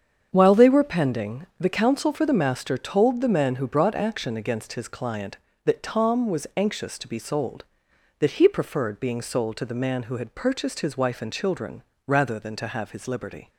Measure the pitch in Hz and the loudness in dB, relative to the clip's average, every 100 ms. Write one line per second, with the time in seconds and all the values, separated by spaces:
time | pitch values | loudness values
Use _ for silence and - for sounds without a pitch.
0 | _ _ _ 185 190 202 262 277 285 175 | _ _ _ 6 8 10 10 8 2 0
1 | 139 117 104 120 170 _ 160 - 226 277 | 0 0 -6 -8 -14 _ -2 2 2 2
2 | 311 285 302 240 135 127 - 131 - 196 | -2 0 0 2 2 -2 -4 -6 0 2
3 | 233 240 254 170 135 127 135 147 185 - | 2 2 0 2 2 0 0 2 2 0
4 | 214 - 135 110 107 113 - - 113 - | -4 -4 -6 -6 -4 -4 -6 -10 -10 -8
5 | 123 107 98 - _ _ 156 - - 220 | -6 -6 -8 -12 _ _ -2 -2 -2 0
6 | 226 240 233 156 - - 208 - - - | 0 0 -2 -4 -4 -2 -2 -2 -10 -12
7 | - 113 - 151 123 - - _ _ _ | -10 -10 -4 -4 -4 -8 -20 _ _ _
8 | _ _ 147 - 381 - - 151 113 104 | _ _ -2 4 4 4 -4 -4 -4 -4
9 | 127 120 - 131 110 107 120 120 131 127 | -4 -4 -4 -4 -4 -6 -8 -4 -2 -4
10 | 113 123 - - 254 262 269 - 160 131 | -6 -8 -8 -4 -2 -2 -6 -4 -6 0
11 | 127 123 110 - 196 175 - 113 _ _ | -2 -2 -8 -4 -4 -4 -8 -12 _ _
12 | - 139 131 110 110 110 113 117 101 110 | 0 2 2 -4 -8 -8 -8 -6 -8 -10
13 | - 123 101 80 - | -8 -8 -8 -12 -18